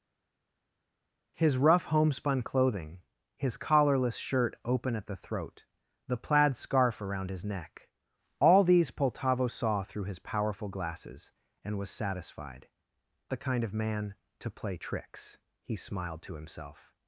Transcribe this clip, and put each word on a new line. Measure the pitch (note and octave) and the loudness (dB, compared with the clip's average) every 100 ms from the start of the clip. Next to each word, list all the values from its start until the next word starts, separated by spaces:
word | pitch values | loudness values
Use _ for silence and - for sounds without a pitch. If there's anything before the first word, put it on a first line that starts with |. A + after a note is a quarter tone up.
| _ _ _ _ _ _ _ _ _ _ _ _ _ - | _ _ _ _ _ _ _ _ _ _ _ _ _ 2
His | D#3+ C3 | 2 6
rough | D3 F3 - | 6 4 4
homespun | D#3 D#3 C#3 C#3+ C3+ | 4 4 2 0 0
clothing, | - C3 C3 G#2 D#2 E2+ _ _ _ | 0 2 2 2 -6 -12 _ _ _
his | _ C3 - | _ -4 -4
collarless | - D3+ D3 C3+ B2+ | 2 4 4 4 2
shirt | - - C3 A#2+ - | -2 -2 2 2 -2
open | A#2+ B2+ B2+ | -2 0 0
at | A2+ - | -4 -4
the | F#2+ | -8
throat, | - G#2 E2+ - _ _ _ _ - | -4 -4 -4 -10 _ _ _ _ -6
the | |
plaid | B2 - D3 D3 | -6 2 4 4
scarf | B2+ - C3+ B2 - | 0 0 2 2 0
around | G2 G2 F#2 | -4 -2 -4
his | F#2 | -4
neck, | G2+ G2 E2 - _ _ _ _ _ _ | -4 -6 -8 -16 _ _ _ _ _ _
all | D3 F#3+ | 6 6
these | F3+ F3+ E3 | 6 4 4
Poltavo | - C3+ - C3 B2+ B2+ | 0 -2 0 -2 0 0
saw | - A#2 G#2 | 0 -2 -2
through | F#2+ G#2 | -4 -6
his | G2 F#2 | -6 -8
powerful | - G#2+ G#2+ G#2 G#2 | -4 -2 -2 -2 -6
glasses | F#2+ E2+ E2 - C2+ - _ _ _ | -4 -6 -6 -12 -14 -16 _ _ _
and | G#2 G#2 | -6 -4
was | G2 | -4
satisfied. | - G2+ F#2 - - C#2+ B1+ - _ _ _ _ _ _ | -4 -4 -4 -8 -12 -12 -14 -20 _ _ _ _ _ _
The | C3 | -6
kind | C#3 B2 | -2 -2
of | A2+ | -2
man | A2 A2 G#2+ G#2 F#2+ _ _ | -2 -2 -2 -4 -10 _ _
to | A#2 | -10
play | - G#2 F2+ | -6 -6 -6
tricks, | - F2+ - - - - _ _ | -4 -6 -6 -14 -14 -16 _ _
he | - G#2+ | -8 -6
smiled | - F#2+ F2 E2 | -4 -6 -6 -8
to | - | -10
himself. | D#2 D#2 - D2 - _ _ | -10 -10 -12 -12 -16 _ _